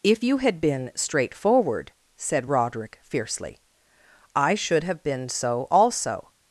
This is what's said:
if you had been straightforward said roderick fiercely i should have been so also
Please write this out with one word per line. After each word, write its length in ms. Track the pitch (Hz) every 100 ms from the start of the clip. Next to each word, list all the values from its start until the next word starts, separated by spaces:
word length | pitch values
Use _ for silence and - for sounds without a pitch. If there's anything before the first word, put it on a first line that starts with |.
if 220 | 196 214
you 140 | 240 269
had 240 | 254 170
been 320 | 160 135 127
straightforward 960 | - - 151 123 - 202 254 180 101 71 _ _
said 360 | _ - 151 123
roderick 500 | 135 117 117 110 -
fiercely 600 | _ 139 107 - 78 55 _ _ _ _ _ _ _
i 180 | 139 143
should 300 | 208 - 165
have 200 | 175 170
been 240 | 147 131 127
so 400 | - 123 120 131
also 640 | 185 233 - 127 107 - _ _